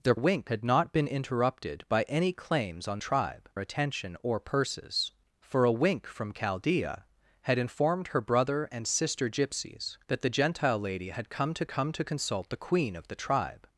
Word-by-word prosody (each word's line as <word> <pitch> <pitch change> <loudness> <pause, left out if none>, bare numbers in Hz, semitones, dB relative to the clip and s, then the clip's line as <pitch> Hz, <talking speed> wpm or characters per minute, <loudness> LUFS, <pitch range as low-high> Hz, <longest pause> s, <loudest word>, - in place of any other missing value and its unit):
Their 125 -2 +6
wink 165 +9 +2
had 115 -1 -3
not 125 +8 +4
been 155 -3 +3
interrupted 130 -2 -1
by 110 -1 +4
any 170 +5 +2
claims 105 - -2
on 100 0 -3
tribe 105 - -1
attention 100 - -3
or 120 -3 0
purses, 140 +2 0 0.3
for 130 -2 +3
a 120 - +7
wink 170 +12 +2
from 105 -3 -7
Chaldea 100 -4 -1 0.4
had 125 -1 +3
informed 155 +8 +1
her 150 - +1
brother 130 +6 +2
and 115 -3 -6
sister 155 -4 +2
gypsies 140 +5 -2
that - - -2
the 130 - +2
Gentile 140 -4 +3
lady 95 -2 -4
had 115 +2 -7
come 140 +3 -1
to 170 0 -2
come 150 +2 -1
to 160 - -3
consult 130 - -2
the - - -4
queen 155 - 0
of 85 - -13
the - - -8
tribe. - - -1
130 Hz, 180 wpm, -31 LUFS, 110-150 Hz, 0.4 s, a